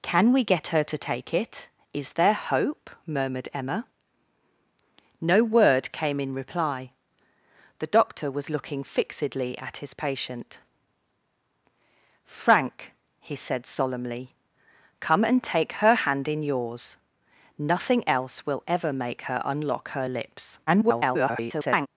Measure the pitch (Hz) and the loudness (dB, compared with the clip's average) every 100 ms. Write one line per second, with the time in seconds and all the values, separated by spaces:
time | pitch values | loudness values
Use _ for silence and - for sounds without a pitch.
0 | - 175 220 262 220 170 - 160 147 147 | 2 4 4 4 2 0 2 0 0 -4
1 | - 123 - 170 226 - - _ _ - | -4 -6 -2 -4 -4 -12 -14 _ _ -6
2 | 135 - 180 214 - 135 180 - - - | -4 2 2 2 0 0 0 -4 -16 -16
3 | - 147 135 127 - 143 131 180 - _ | -6 -2 -2 -4 -6 -6 -4 -6 -6 _
4 | _ _ _ _ _ _ _ _ _ _ | _ _ _ _ _ _ _ _ _ _
5 | _ _ 160 190 233 226 180 131 - - | _ _ 2 4 4 6 6 6 0 -4
6 | 151 143 135 135 131 175 156 131 131 _ | -2 -2 -2 -4 -4 -2 -2 -4 -10 _
7 | _ _ _ _ _ _ _ _ 156 220 | _ _ _ _ _ _ _ _ 4 4
8 | - - 147 135 139 151 - 139 143 - | 4 -2 -4 -4 -4 -6 -4 -8 -2 -2
9 | - - 139 135 127 - 131 - 143 - | -2 -4 -4 -2 -4 -6 -10 -10 -12 -6
10 | 147 135 - 123 - - _ _ _ _ | -6 -4 -6 -8 -12 -18 _ _ _ _
11 | _ _ _ _ _ _ _ _ _ _ | _ _ _ _ _ _ _ _ _ _
12 | _ _ _ - - 190 131 - - _ | _ _ _ -2 4 6 4 -8 -20 _
13 | _ _ - 147 - 127 - - 135 127 | _ _ -10 -8 -2 -4 -2 -2 -2 -2
14 | 123 120 131 _ _ _ _ _ _ _ | -6 -8 -10 _ _ _ _ _ _ _
15 | - 165 240 254 - 170 156 - 214 233 | 2 4 6 2 2 -2 -2 4 4 4
16 | 147 139 139 151 147 131 117 117 - - | 2 0 -2 -2 -2 -2 -2 -6 -10 -12
17 | _ _ _ _ _ - 147 180 - 247 | _ _ _ _ _ -8 -2 -2 2 0
18 | - 131 131 - - 139 - 170 165 135 | 2 0 -2 -8 -4 -4 -2 -2 0 -2
19 | 120 - - 127 - 143 147 123 - 143 | -4 -6 -4 -4 -2 -2 -2 -4 -4 -6
20 | 131 123 - - - - - 190 214 117 | -4 -6 -8 -10 -12 -6 2 4 4 4
21 | 131 127 131 117 117 156 143 170 143 | 2 2 0 0 -4 -2 0 0 0